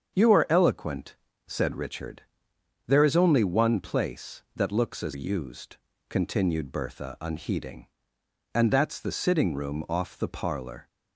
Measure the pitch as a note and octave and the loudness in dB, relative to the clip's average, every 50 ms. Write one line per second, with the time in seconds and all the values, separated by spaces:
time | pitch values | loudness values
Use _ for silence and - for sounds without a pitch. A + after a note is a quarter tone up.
0 | _ _ _ F3+ A3 A#3 G#3 E3 - - D#3 F3+ F#3 C3+ G2 - - D#2+ C#2+ C#2+ | _ _ _ 4 6 6 6 6 6 4 4 4 4 4 2 0 -6 -6 -6 -6
1 | - - - _ _ _ _ _ _ - - - G#2 D2+ - - D2 C2+ - - | -8 -12 -20 _ _ _ _ _ _ -12 -2 0 0 0 0 -4 -6 -6 -6 -10
2 | C2+ A1+ A1 - - _ _ _ _ _ _ _ _ _ _ _ _ - C3 D3 | -10 -10 -12 -14 -20 _ _ _ _ _ _ _ _ _ _ _ _ 2 4 4
3 | D3+ D3 A#2+ E3+ F3+ F3+ D3+ B2+ G#2+ F2+ F2 A2 A2+ A2+ A#2 F#2+ - - - C3 | 4 4 4 4 4 4 4 4 2 2 2 2 2 2 2 0 -2 -2 -2 -2
4 | G2 C#2 B1 - - - - - _ _ _ - G2+ F#2+ G2+ A2+ A#2+ - - - | -2 -2 -6 -10 -16 -16 -18 -20 _ _ _ -2 -2 0 0 -2 -2 -2 -4 -8
5 | - D#2 C#2 C#2 D2 F#2 G2+ F2+ C#2+ B1 B1 - - _ - _ _ _ _ _ | -6 -6 -6 -6 -4 -2 -2 -2 -4 -6 -10 -16 -18 _ -20 _ _ _ _ _
6 | _ _ - G2 F2+ - - A2 F#2+ F2+ E2 D#2+ D2+ C2+ C#2 D2+ C2+ B1 - - | _ _ -2 -2 -2 0 0 0 2 2 0 0 -4 -4 -6 -6 -6 -6 -8 -10
7 | C#2+ C2 - _ - E2 D#2+ D#2+ - - G2+ D#2 C2 C2+ - - - _ _ _ | -10 -10 -10 _ -6 -6 -6 -6 -4 -4 -4 -4 -4 -8 -12 -14 -18 _ _ _
8 | _ _ _ _ _ _ _ _ _ _ _ A#2 A#2 A2 B2 C3 D3+ - - - | _ _ _ _ _ _ _ _ _ _ _ 2 2 4 4 2 0 0 -4 -6
9 | - G2+ - - - F3+ F3+ E3 A#2 F2 D2 C#2+ C#2+ C#2+ D2 D#2 - - E2 F2 | -6 -6 -6 -2 0 0 2 2 2 0 0 -2 -4 -4 -4 -6 -4 -2 -2 -2
10 | F#2 - - _ - F#2+ - - - F2 D#2 C2+ B1+ B1 A#1+ - - _ _ _ | -2 -4 -4 _ -6 -6 -4 -4 -4 -4 -4 -4 -6 -10 -12 -14 -16 _ _ _
11 | _ _ _ | _ _ _